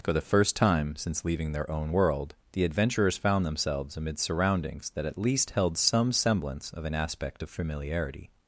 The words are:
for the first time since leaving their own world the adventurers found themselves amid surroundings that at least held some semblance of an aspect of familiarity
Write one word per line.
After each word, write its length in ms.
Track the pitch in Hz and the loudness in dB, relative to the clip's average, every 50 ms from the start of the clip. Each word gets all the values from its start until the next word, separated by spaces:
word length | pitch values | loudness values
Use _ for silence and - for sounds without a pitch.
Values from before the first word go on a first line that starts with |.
| - | 0
for 100 | - 80 | 2 0
the 160 | 78 - - | 0 2 4
first 260 | - 101 104 - - | 4 4 6 4 4
time 400 | - 117 104 87 78 73 73 76 | 4 4 4 4 4 2 -2 -4
since 300 | - - 85 78 - - | -6 -6 -6 -6 -2 -2
leaving 260 | 85 85 78 80 76 | -2 -2 0 -2 -2
their 180 | 76 76 73 - | -2 -4 -4 -2
own 240 | 78 78 76 78 | -4 -4 -2 0
world 420 | 82 95 95 82 73 69 73 76 - _ _ _ | 2 4 4 4 2 0 -4 -8 -10 _ _ _
the 100 | - 95 | 0 0
adventurers 540 | 90 85 76 104 104 117 - - 104 95 - | 0 2 2 2 0 2 2 2 2 2 2
found 280 | - - 101 101 98 90 | 2 0 2 2 2 2
themselves 520 | 78 78 - - - 71 69 69 71 - | 0 -2 -2 -2 -2 -2 -4 -6 -6 -6
amid 240 | 78 78 78 76 - | -6 -6 -4 -4 -4
surroundings 720 | - - 85 82 92 95 98 90 76 67 65 - - - | -4 -2 0 2 2 2 2 2 -2 -4 -8 -10 -12 -8
that 140 | _ 78 76 | _ -4 -4
at 140 | 76 73 - | -4 -4 -2
least 320 | 101 120 135 131 - - | -2 0 0 0 -2 0
held 260 | - 104 95 87 82 | 0 2 2 2 2
some 360 | - - - - 117 117 123 | 2 0 2 2 2 2 2
semblance 580 | 117 - - 113 110 92 73 71 67 69 - - | 0 0 2 2 2 2 0 -2 -6 -8 -10 -10
of 140 | - 80 80 | -10 -6 -4
an 100 | 80 78 | -2 0
aspect 500 | 78 78 78 - _ 71 71 - - | 0 -2 -2 -4 _ -6 -8 -6 -8
of 80 | 78 73 | -12 -8
familiarity 840 | - - 87 80 76 73 71 71 80 85 80 69 69 69 - - _ _ _ | -4 -4 -2 -2 -2 -4 -4 -2 -2 -2 -2 -2 -6 -12 -16 -18 _ _ _